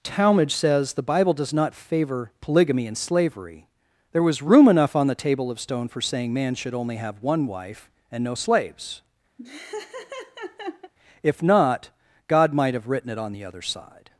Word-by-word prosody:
Talmage 200 -8 +3
says 140 -4 +1
the 140 - -5
bible 175 +6 +2
does 145 -2 -6
not 155 0 -1
favor 135 -8 -4
polygamy 150 -7 +2
and 110 +1 -9
slavery. 110 - -3 0.4
There 165 0 +1
was 155 -5 +1
room 255 - +9
enough 155 - +4
on 140 -2 +2
the 130 - -1
table 135 -4 -2
of 115 - -11
stone 120 0 -6
for 120 +1 -12
saying 120 -2 -3
man 130 -1 -2
should 125 0 -8
only 120 -1 -5
have 105 -2 -10
one 150 +1 -1
wife 95 0 -13 0.2
and 120 0 -6
no 120 0 -5
slaves. 225 - -2 2.2
If 150 +1 -1
not, 180 -7 +3 0.4
God 160 -2 +4
might 135 -3 +1
have 120 -1 -7
written 130 -2 -4
it 110 - -8
on 110 -2 -7
the 100 0 -13
other 90 -1 -15
side. - - -9
135 Hz, 175 wpm, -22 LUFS, 120-160 Hz, 2.2 s, room